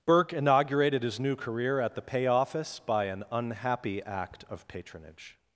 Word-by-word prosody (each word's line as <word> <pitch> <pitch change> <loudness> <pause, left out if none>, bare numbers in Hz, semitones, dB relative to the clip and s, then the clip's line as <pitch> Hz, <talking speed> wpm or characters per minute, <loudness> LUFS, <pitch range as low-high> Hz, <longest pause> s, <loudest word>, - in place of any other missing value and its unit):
Burke 170 +1 +5
inaugurated 140 -2 +4
his 120 -2 -3
new 135 +1 0
career 125 +3 -2
at - - -1
the - - -8
Pay 130 -1 -2
Office 135 +5 +1
by 110 -9 0
an 95 +1 -6
unhappy 115 -2 -3
act 95 -3 -8
of - - -13
patronage. 80 0 -16
125 Hz, 160 wpm, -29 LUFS, 110-140 Hz, -, Burke